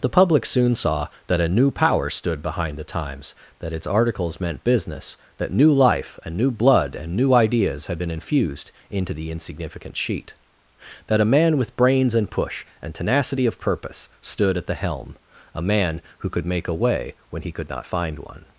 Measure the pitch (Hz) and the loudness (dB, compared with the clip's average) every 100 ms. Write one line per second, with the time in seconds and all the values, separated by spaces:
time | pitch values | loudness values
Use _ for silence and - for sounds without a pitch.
0 | 127 - 185 151 - 127 123 120 - 76 | 2 4 6 4 4 2 4 2 0 -2
1 | - - - 87 82 98 139 - 156 95 | -4 -10 -2 0 2 4 2 4 2 2
2 | 71 - 90 78 85 82 82 73 78 85 | 0 -2 -2 -2 -4 -4 -4 -4 -6 -6
3 | 73 69 - - - _ - 82 76 104 | -6 -8 -10 -12 -20 _ -6 -6 0 2
4 | 120 - 85 85 87 73 117 123 90 71 | 2 0 -2 -2 -4 -2 2 2 0 -6
5 | - - _ _ 90 98 156 139 127 76 | -8 -8 _ _ -2 4 4 6 4 4
6 | - - 82 85 135 110 123 113 71 - | -4 -12 -8 0 -2 2 4 4 2 -4
7 | 82 92 135 123 113 117 90 69 - 85 | -4 0 4 4 4 2 0 -2 -6 -4
8 | 85 80 - 147 90 71 - _ _ 101 | -4 -4 -2 0 0 -4 -12 _ _ -4
9 | 92 78 80 80 - 76 78 - 80 - | -2 -4 -6 -6 -8 -8 -10 -10 -10 -8
10 | - 98 - - _ _ _ _ - - | -4 -4 -6 -20 _ _ _ _ -20 -20
11 | - 107 107 143 165 151 120 - 123 131 | 0 2 4 4 4 2 0 2 4 4
12 | 127 113 101 - 76 - - _ 76 - | 2 2 0 -2 -4 -6 -14 _ -12 -4
13 | 92 131 139 135 123 - - 85 - - | 0 0 0 0 0 0 -2 -2 -4 -8
14 | - _ - - 98 90 85 82 92 69 | -10 _ -6 0 2 0 -4 -4 -2 -4
15 | 60 71 _ - - - 87 107 90 80 | -8 -14 _ -20 -12 -6 0 2 0 -2
16 | - - 95 90 85 90 87 82 117 78 | -10 -8 -4 -2 -2 -4 -2 -2 0 0
17 | 62 - _ 82 85 82 76 65 - 87 | -4 -12 _ -8 -8 -8 -8 -10 -6 -4
18 | 85 76 - - - | -4 -6 -12 -18 -20